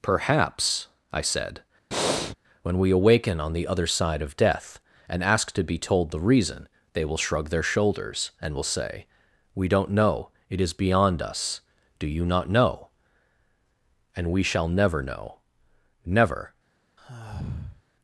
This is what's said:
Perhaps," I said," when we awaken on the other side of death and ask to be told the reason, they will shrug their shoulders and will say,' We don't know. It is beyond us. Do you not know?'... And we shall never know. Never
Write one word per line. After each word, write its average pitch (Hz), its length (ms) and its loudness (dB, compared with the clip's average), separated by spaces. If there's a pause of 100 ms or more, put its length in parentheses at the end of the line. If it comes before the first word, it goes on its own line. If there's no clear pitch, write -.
Perhaps," - 840 0 (260)
I 76 80 -4
said," - 400 -6 (1000)
when 87 160 0
we 95 120 4
awaken 95 480 6
on 78 140 -4
the 82 140 -2
other 87 200 0
side 80 340 -2
of 73 160 -8
death - 420 0 (280)
and 90 160 -4
ask 104 300 2
to 101 100 -2
be 82 160 -4
told 87 320 0
the 80 80 -6
reason, 95 480 2 (260)
they 80 120 -2
will 78 120 -4
shrug 76 320 -4
their 80 140 0
shoulders - 680 -2 (100)
and 78 120 -6
will - 100 -4
say,' - 440 -6 (480)
We 92 140 0
don't 98 220 2
know. 101 400 2 (180)
It 92 120 -4
is 85 120 0
beyond 92 480 2
us. - 400 -8 (380)
Do 80 80 -4
you 80 180 -2
not 87 240 0
know?'... 110 400 2 (1300)
And 85 160 -2
we 95 100 2
shall 87 260 0
never 87 340 2
know. 53 360 -10 (680)
Never 98 480 0 (1500)